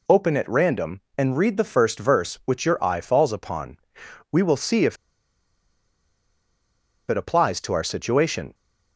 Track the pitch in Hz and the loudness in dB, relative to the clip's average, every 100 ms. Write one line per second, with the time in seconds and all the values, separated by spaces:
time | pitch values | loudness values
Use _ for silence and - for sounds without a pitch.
0 | - 196 185 143 - 123 180 104 80 92 | 4 4 4 -2 0 2 2 0 -4 -8
1 | _ - 135 131 214 196 214 131 113 - | _ -2 0 2 0 0 0 2 2 2
2 | 107 123 87 - - 127 160 170 90 87 | 0 2 0 -8 -4 -2 0 0 -2 -4
3 | - 127 147 104 - 82 65 - _ - | 0 2 2 -2 -6 -8 -8 -14 _ -20
4 | - - _ 156 185 139 - 226 135 - | -20 -20 _ 0 2 0 0 2 2 -2
5 | _ _ _ _ _ _ _ _ _ _ | _ _ _ _ _ _ _ _ _ _
6 | _ _ _ _ _ _ _ _ _ _ | _ _ _ _ _ _ _ _ _ _
7 | - 104 - 170 139 90 - 87 82 90 | -4 -4 0 0 2 -2 -4 -4 -2 -6
8 | - 127 156 - 65 _ _ _ _ | -2 0 0 -4 -10 _ _ _ _